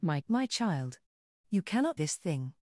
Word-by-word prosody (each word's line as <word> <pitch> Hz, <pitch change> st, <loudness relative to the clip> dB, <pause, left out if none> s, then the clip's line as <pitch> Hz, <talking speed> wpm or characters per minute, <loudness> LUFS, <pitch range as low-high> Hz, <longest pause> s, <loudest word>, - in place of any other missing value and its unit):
"My 150 Hz, -5 st, +2 dB
my 250 Hz, +3 st, +3 dB
child. 145 Hz, -, 0 dB, 0.5 s
"You 200 Hz, -2 st, +3 dB
cannot 265 Hz, -, +1 dB
this 150 Hz, -, 0 dB
thing!" 135 Hz, -6 st, -3 dB
180 Hz, 150 wpm, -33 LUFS, 140-235 Hz, 0.5 s, my